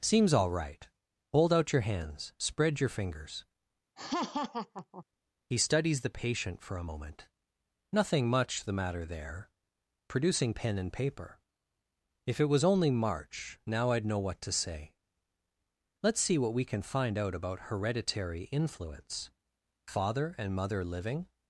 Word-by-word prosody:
Seems 215 -2 +7
all 95 -2 +6
right. 85 -5 -6 0.4
Hold 165 +4 +7
out 165 -2 +5
your 145 -5 +4
hands. 80 -9 -5
Spread 150 -2 +2
your 135 -2 +3
fingers. 80 -9 -7 2.0
(He 120 - 0
studies 150 - +4
the 130 0 -5
patient 120 -7 -3
for 95 - -8
a 85 -1 -7
moment.) 75 0 -12 0.6
Nothing 170 - +3
much 125 0 +2
the 100 -2 -3
matter 90 -3 -3
there. 80 -2 -10 0.6
(Producing 135 -5 +2
pen 105 -3 -2
and 90 -2 -4
paper.) 135 +6 -5 0.9
If 125 - -2
it 150 - +7
was 145 +1 +4
only 180 -6 +6
March 110 -11 -2
now 115 +3 +1
I'd 115 -3 +2
know 105 -1 0
what 95 -3 -4
to - - -7
say. 75 -2 -1 1.1
Let's 220 +2 +4
see 180 -5 +4
what 115 -4 +1
we 125 +1 +1
can 105 -5 -4
find 125 -6 -1
out 100 -3 -1
about 90 +3 -7
hereditary 105 -5 -2
influence. 130 - -4 0.6
Father 140 - -1
and 100 -2 -4
mother 95 0 -2
living? 110 - -4
110 Hz, 140 wpm, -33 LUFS, 90-140 Hz, 2.0 s, Seems